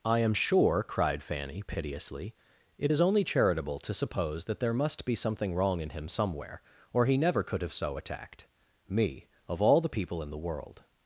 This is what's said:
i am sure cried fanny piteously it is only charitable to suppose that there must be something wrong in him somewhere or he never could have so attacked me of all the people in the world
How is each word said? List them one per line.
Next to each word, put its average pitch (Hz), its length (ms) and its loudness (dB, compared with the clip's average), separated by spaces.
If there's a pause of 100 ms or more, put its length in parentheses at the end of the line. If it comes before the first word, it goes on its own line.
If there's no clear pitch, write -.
i 113 160 4
am 113 140 4
sure 104 500 4
cried 76 380 0
fanny 76 460 -6
piteously 73 680 -6 (440)
it 147 160 0
is 151 100 4
only 196 240 4
charitable 80 540 2
to - 160 -4
suppose 82 500 -2
that - 160 -4
there 117 140 0
must 143 300 -2
be 123 100 0
something 104 400 -2
wrong 92 260 2
in 80 100 -6
him 78 180 -6
somewhere 90 520 -4 (320)
or 120 140 4
he 135 100 4
never 143 260 2
could 90 200 -2
have 82 100 -2
so 71 240 -2
attacked - 500 -10 (420)
me 95 380 0 (220)
of 90 140 -2
all 135 180 6
the 156 80 -4
people 85 340 -4
in 73 80 -6
the 76 60 -8
world 78 460 -8 (240)